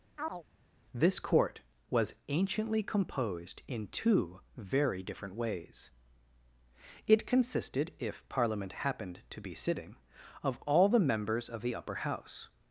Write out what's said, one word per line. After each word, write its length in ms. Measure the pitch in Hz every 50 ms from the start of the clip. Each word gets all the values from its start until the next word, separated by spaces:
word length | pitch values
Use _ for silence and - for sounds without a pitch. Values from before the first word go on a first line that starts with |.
| _ _ _ - 294 320 196 180 156 _ _ _ _ _ _ _ _ _ -
This 260 | 117 143 185 - -
Court 420 | - - 170 151 110 - - - - _ _ _ _ _
was 240 | 131 117 110 - - _ _ -
anciently 520 | 143 160 196 190 - - 220 220 220 220
composed 800 | 208 - - 202 185 - - 143 123 107 90 85 85 - - - -
in 220 | - 131 113 107 98
two 520 | - - - 226 220 143 95 85 87 - _ _ _
very 460 | - 104 92 131 139 147 127 95 92 95
different 320 | 98 92 - 107 95 95
ways. 560 | 113 117 117 101 87 87 - - - - - _ _ _ _ - _ _ _ _ _ _ _ _ _ _ _ _ - - - - - _
It 200 | - 220 220 -
consisted, 640 | - - 262 240 - - 123 - - - 127 156 165 - -
if 280 | 127 107 - - _
Parliament 460 | _ - - 120 110 107 104 98 92
happened 500 | - - - 143 131 - 107 92 87 - - _
to 100 | - 113
be 140 | 104 - -
sitting, 420 | - - 165 170 165 82 90 110 - _ _ _ - - - - - -
of 160 | 143 123 -
all 280 | - 147 143 165 190
the 120 | 202 214 226
members 500 | 175 135 113 107 104 104 110 120 117 -
of 120 | 120 110
the 140 | 110 123 113
Upper 200 | 85 - - 98
House. 540 | - - 147 131 - - - - - - - _ _ _ _